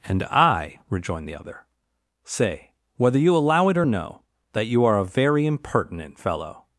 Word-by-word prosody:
'And 95 -1 -3
I,' - - +2
rejoined 85 -4 -6
the 75 - -11
other, - - -17 0.6
'say, - - -4 0.3
whether 125 +2 +3
you 175 +4 +4
allow 160 +4 +4
it 190 - +1
or 175 - +2
no, 100 - -4 0.3
that 105 0 -2
you 120 +1 +2
are 110 -3 +4
a 100 - 0
very 145 +10 +1
impertinent 110 - -4
fellow.' - - -7
120 Hz, 170 wpm, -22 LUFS, 95-150 Hz, 0.6 s, you